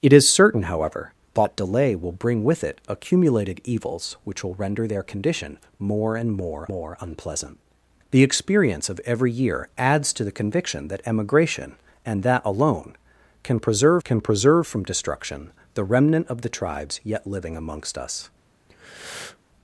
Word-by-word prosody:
It 140 -1 +7
is 145 -1 +12
certain, 190 - +7
however, 80 -3 -5 0.2
that - - +2
delay 115 +5 +1
will 90 0 -7
bring 115 +5 -1
with 160 +5 +1
it - - -6
accumulated 120 - +1
evils 115 -3 -5
which - - -9
will 90 -1 -7
render 105 +3 -3
their 100 -3 -4
condition 100 +1 -4 0.2
more 105 +2 -2
and 115 -2 -2
more 95 -3 -8
more - - -9
unpleasant. - - -8 0.5
The 130 - +7
experience 135 - +3
of - - -9
every 120 +1 +1
year 125 0 -2
adds 140 +3 +3
to 125 - -4
the 100 - -5
conviction 105 - -3
that 100 - -8
emigration, 115 +9 +1 0.3
and 105 -4 -3
that 125 +2 +2
alone, 100 -2 0 0.5
can 120 -4 0
preserve 145 +10 +4
can 115 -4 0
preserve 140 +10 +4
from 105 -7 -5
destruction - - -5 0.2
the 105 - -2
remnant 145 - +4
of 120 -2 -7
the 120 - -5
tribes 75 -8 -6
yet 110 -1 -5
living 95 -4 -8
amongst 80 -1 -9
us. 65 - -8
115 Hz, 155 wpm, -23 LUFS, 100-135 Hz, 0.5 s, is